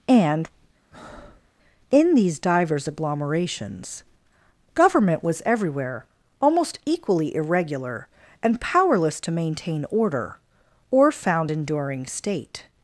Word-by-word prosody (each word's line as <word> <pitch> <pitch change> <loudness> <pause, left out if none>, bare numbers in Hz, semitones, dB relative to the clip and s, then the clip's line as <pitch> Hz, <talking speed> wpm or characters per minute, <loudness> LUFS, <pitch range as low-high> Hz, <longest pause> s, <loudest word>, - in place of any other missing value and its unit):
And, 160 - +4 1.4
in 315 +6 +6
these 180 - +3
divers 175 -5 +1
agglomerations, 155 +3 -5 0.7
government 325 - +4
was 165 -1 -2
everywhere 140 - -2 0.3
almost 320 +3 +2
equally 205 - -1
irregular 150 -7 -3 0.3
and 230 0 +1
powerless 225 - +2
to 170 - -6
maintain 160 -2 -4
order 215 0 -1 0.5
or 275 +4 +6
found 165 - -1
enduring 145 -4 -4
state. 195 +3 -7
170 Hz, 95 wpm, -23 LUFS, 150-230 Hz, 1.4 s, in